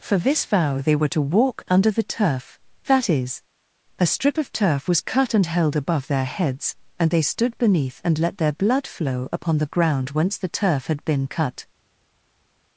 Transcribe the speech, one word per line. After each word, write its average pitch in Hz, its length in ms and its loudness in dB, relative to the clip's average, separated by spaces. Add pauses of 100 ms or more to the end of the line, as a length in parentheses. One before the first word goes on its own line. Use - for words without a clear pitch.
For - 160 0
this 247 260 0
vow 147 380 0
they 151 140 2
were 147 180 0
to 156 80 0
walk 196 480 0
under 190 220 4
the 220 120 -2
turf; - 560 -4 (280)
that 262 220 2
is, 131 340 -2 (540)
a 180 100 2
strip - 300 0
of 311 140 -4
turf 156 380 0
was 175 140 0
cut 254 340 -2
and 196 100 4
held 160 300 0
above 151 320 -2
their 135 180 0
heads, 135 520 -4 (220)
and 160 120 2
they 170 100 2
stood - 380 -2
beneath 170 440 0
and 165 140 0
let 170 220 -2
their 151 140 2
blood 240 340 0
flow 127 440 -4
upon 156 280 -2
the 147 80 0
ground 143 440 0
whence 160 260 -2
the 180 120 -6
turf 160 380 0
had 151 180 -4
been 135 220 0
cut. - 400 -4 (1080)